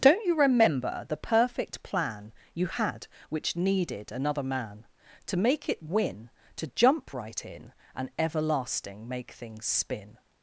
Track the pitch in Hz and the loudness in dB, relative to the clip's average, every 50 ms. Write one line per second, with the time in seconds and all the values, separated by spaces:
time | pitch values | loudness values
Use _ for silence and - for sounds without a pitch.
0 | - 269 339 415 453 359 330 311 285 269 254 240 220 190 147 131 123 113 - 87 | 10 8 8 8 2 0 4 4 6 6 8 6 6 6 4 0 -2 -2 -4 -6
1 | 104 - - - - - 233 226 240 247 - - 208 - - - - - - 180 | -4 -6 -6 -6 -2 2 4 4 4 4 0 -6 -6 -6 -8 -16 -10 -4 -2 -2
2 | 160 127 107 104 104 110 - - - _ _ 165 180 175 - - 226 165 - - | -2 -2 -6 -8 -12 -16 -18 -20 -20 _ _ -2 -2 -2 0 -2 -2 -2 -2 -6
3 | - - - - - _ 160 156 - - - 170 180 190 196 190 175 - 123 101 | -16 -18 -20 -20 -8 _ -6 -4 -4 -4 -2 0 2 2 2 2 0 -2 -4 -8
4 | 107 - 107 127 135 147 147 147 131 131 135 131 117 104 104 107 - - _ _ | -8 -8 -4 -2 0 0 0 0 -2 -2 -2 -4 -4 -6 -10 -14 -18 -20 _ _
5 | _ - - - - - - 175 202 240 302 302 - - 262 - 160 151 170 220 | _ -20 -20 -18 -8 -2 0 2 2 2 2 2 -2 -4 -4 -4 -4 -2 0 0
6 | 208 - 90 104 113 117 _ _ _ - - - - 131 _ - 233 247 302 311 | 0 0 -4 -8 -14 -18 _ _ _ -16 -10 -8 -8 -8 _ 4 6 6 6 4
7 | - - - 127 107 113 117 - - 107 85 82 - 139 - _ - - - - | -4 -8 -8 -8 -8 -6 -10 -10 -10 -10 -12 -12 -14 -16 -20 _ -20 -12 -8 -8
8 | 131 131 _ - 160 160 160 160 156 156 156 135 123 - - - - 101 98 104 | -8 -6 _ -2 -2 0 0 0 0 2 0 0 0 -4 -6 -6 -6 -8 -12 -10
9 | 113 120 127 127 123 - - - 123 113 110 107 - - - - - _ 123 107 | -8 -6 -6 -8 -8 -10 -12 -12 -12 -12 -10 -8 -6 -4 -2 -2 -2 _ -6 -8
10 | 98 104 107 - _ _ _ _ | -8 -14 -20 -20 _ _ _ _